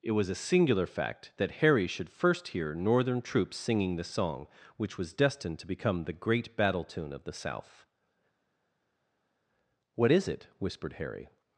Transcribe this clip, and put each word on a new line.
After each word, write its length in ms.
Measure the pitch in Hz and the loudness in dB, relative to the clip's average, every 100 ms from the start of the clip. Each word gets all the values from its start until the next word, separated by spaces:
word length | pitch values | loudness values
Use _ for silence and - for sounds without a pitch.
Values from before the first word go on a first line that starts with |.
It 80 | - | 0
was 180 | 107 92 | 0 0
a 60 | |
singular 520 | 95 - 180 160 98 87 | -4 0 4 4 4 0
fact 460 | - 60 - - - | -2 -4 -6 -18 -4
that 220 | 95 - | -4 2
Harry 240 | 156 131 | 4 4
should 240 | 87 - 90 | 0 -4 -10
first 400 | - 180 175 - | 0 2 2 -4
hear 240 | 92 78 | -4 -4
Northern 480 | 80 98 123 127 123 | -2 2 4 2 -2
troops 340 | - 120 90 | 0 0 0
singing 400 | - - 110 95 | -4 0 2 2
the 80 | 85 | -2
song 440 | 82 - 90 65 76 - - | -4 -2 -2 -2 -10 -20 -20
which 220 | - 107 - | -6 -6 -4
was 160 | 85 | -8
destined 480 | - 139 - 110 80 | 2 2 2 -8 -8
to 80 | 85 | -8
become 380 | 92 113 90 80 | -2 0 0 -4
the 80 | |
great 420 | 82 107 117 - - | -4 0 0 0 0
battle 300 | 101 92 82 | 2 2 -4
tune 260 | - 76 | -8 -8
of 140 | 69 80 | -8 -10
the 80 | |
South. 520 | - - 53 - - _ _ _ _ _ _ _ _ _ _ _ _ _ _ _ _ _ _ _ _ _ | -8 -8 -8 -12 -20 _ _ _ _ _ _ _ _ _ _ _ _ _ _ _ _ _ _ _ _ _
"What 180 | - 117 | 2 4
is 160 | 175 185 | 4 2
it?" 180 | 69 - _ | -8 -10 _
whispered 340 | 92 - 78 | -6 -6 -10
Harry. 340 | - 71 50 - _ _ | -8 -10 -10 -14 _ _